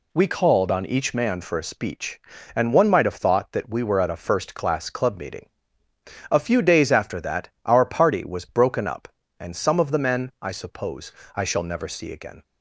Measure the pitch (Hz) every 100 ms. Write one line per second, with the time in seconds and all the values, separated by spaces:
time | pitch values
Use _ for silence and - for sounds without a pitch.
0 | _ 156 190 - 175 107 92 95 95 127
1 | 135 120 117 90 - 82 - - 107 -
2 | - - _ - - - 117 135 208 180
3 | 107 - 95 95 - 107 - 113 113 98
4 | 90 82 - 101 - - 92 80 - -
5 | 123 92 71 - - _ _ _ _ _
6 | - - - 147 - 247 175 165 131 117
7 | 104 90 78 85 - _ - 123 117 -
8 | 165 98 82 90 - - 127 127 98 -
9 | - _ _ _ 87 87 - 170 147 147
10 | 131 127 127 _ 98 95 104 - 98 67
11 | - _ - - 95 90 87 85 82 -
12 | 82 80 - - _ _